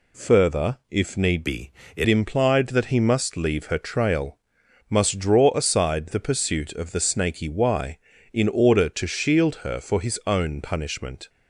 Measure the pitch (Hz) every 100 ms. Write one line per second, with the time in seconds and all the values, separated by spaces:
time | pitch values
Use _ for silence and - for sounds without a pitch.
0 | _ - - 113 90 73 90 131 _ 101
1 | 92 - 92 87 78 62 65 _ - -
2 | 107 107 107 139 131 135 131 127 117 127
3 | 113 127 - - 82 76 - 82 - -
4 | 107 80 69 _ _ _ _ _ _ 104
5 | 101 98 95 110 139 - - 107 85 78
6 | 78 104 - 135 - 80 73 - 82 87
7 | - - 90 - 80 82 123 92 67 78
8 | _ _ _ 113 107 104 120 110 80 -
9 | 85 - - 156 165 - - 62 - 101
10 | 117 - - 98 82 71 - 85 73 -
11 | 64 65 - _